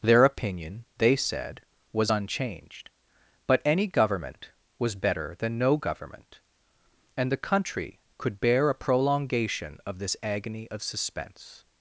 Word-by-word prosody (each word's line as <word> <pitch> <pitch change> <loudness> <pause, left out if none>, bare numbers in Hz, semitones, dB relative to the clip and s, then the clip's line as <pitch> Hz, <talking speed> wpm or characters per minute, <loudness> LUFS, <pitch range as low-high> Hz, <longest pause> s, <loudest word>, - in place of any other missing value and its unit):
Their 115 +3 +9
opinion, 100 -5 -2
they 115 +4 +6
said, - - -3 0.3
was 110 0 +2
unchanged: 105 - -3 0.6
but 130 - +5
any 170 +8 +4
government 100 - 0 0.3
was 120 -3 0
better 85 -5 -1
than 115 +1 -2
no 130 +4 +4
government, - - -8 0.8
and 130 +1 0
the 135 - +2
country 195 +4 -2 0.2
could 100 - -4
bear 125 +5 +5
a 135 - +1
prolongation 130 -4 0
of 100 -2 -8
this 100 -2 -1
agony 110 +1 -5
of 110 0 -8
suspense. - - -6
115 Hz, 130 wpm, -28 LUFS, 100-130 Hz, 0.8 s, Their